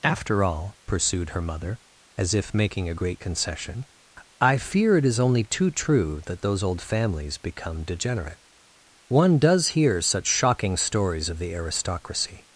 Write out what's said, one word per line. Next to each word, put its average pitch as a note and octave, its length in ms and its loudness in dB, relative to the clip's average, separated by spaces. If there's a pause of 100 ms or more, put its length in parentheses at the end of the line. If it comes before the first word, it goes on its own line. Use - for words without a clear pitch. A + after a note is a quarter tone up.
'After A#2 400 0
all,' F2 320 -2 (120)
pursued F2 420 -2
her F2+ 120 -4
mother, E2 380 -6 (380)
as F#2+ 160 0
if G#2 220 -2
making G2+ 340 0
a E2+ 60 -4
great F2+ 280 -4
concession, E2+ 680 -6 (560)
'I C3 160 4
fear G3+ 400 2
it C3+ 80 4
is A#2 120 2
only B2 240 4
too F#3 280 0
true D#2+ 560 0
that F#2 160 -8
those G2+ 200 0
old F2+ 200 -2
families F#2 560 -2
become E2 440 -8
degenerate. F2+ 540 -4 (720)
One D#3+ 300 6
does E3 300 4
hear B2 340 2
such - 240 -2
shocking A2 500 2
stories F2 540 0
of E2 80 -6
the F2 160 -6
aristocracy. - 920 -6 (100)